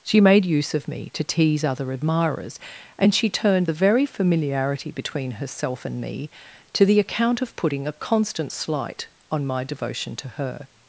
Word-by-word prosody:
She 215 Hz, -, +5 dB
made 195 Hz, -1 st, +8 dB
use 150 Hz, -4 st, 0 dB
of 150 Hz, -2 st, -2 dB
me -, -, -8 dB
to -, -, -3 dB
tease 155 Hz, -1 st, +2 dB
other 135 Hz, -2 st, -2 dB
admirers, 160 Hz, +3 st, -1 dB, 0.4 s
and 200 Hz, +1 st, +5 dB
she 220 Hz, -, +3 dB
turned 190 Hz, -3 st, +2 dB
the 165 Hz, -2 st, 0 dB
very 200 Hz, -, +4 dB
familiarity 145 Hz, -, -1 dB
between 130 Hz, -6 st, -6 dB
herself 125 Hz, -2 st, -5 dB
and -, -, -6 dB
me 145 Hz, +4 st, -7 dB, 0.4 s
to 200 Hz, -, +6 dB
the 210 Hz, +1 st, +5 dB
account 235 Hz, +4 st, +1 dB
of 255 Hz, -, -5 dB
putting 145 Hz, -3 st, -2 dB
a 150 Hz, -, -3 dB
constant 215 Hz, -3 st, -1 dB
slight 150 Hz, -3 st, -4 dB, 0.2 s
on 150 Hz, -3 st, -2 dB
my 130 Hz, -1 st, -2 dB
devotion 140 Hz, +2 st, -6 dB
to 135 Hz, -, -8 dB
her. 135 Hz, +1 st, -7 dB
155 Hz, 175 wpm, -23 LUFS, 140-195 Hz, 0.4 s, made